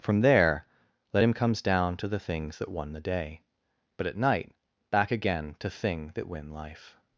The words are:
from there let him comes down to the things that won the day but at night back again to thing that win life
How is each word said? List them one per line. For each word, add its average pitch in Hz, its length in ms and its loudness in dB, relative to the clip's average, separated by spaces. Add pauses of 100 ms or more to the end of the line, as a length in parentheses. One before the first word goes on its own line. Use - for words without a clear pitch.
from 104 200 2
there 90 440 6 (480)
let 104 100 6
him 117 120 6
comes 117 280 0
down 90 360 0
to 107 100 -8
the 101 120 -4
things 78 400 -6
that 98 120 -8
won 76 220 -8
the 78 80 -10
day 80 420 -6 (540)
but 90 100 -4
at 85 100 -4
night 120 360 -2 (380)
back 104 200 2
again 87 480 -2
to 104 100 -6
thing 82 460 -6
that 92 140 -8
win 76 220 -12
life 76 460 -16 (200)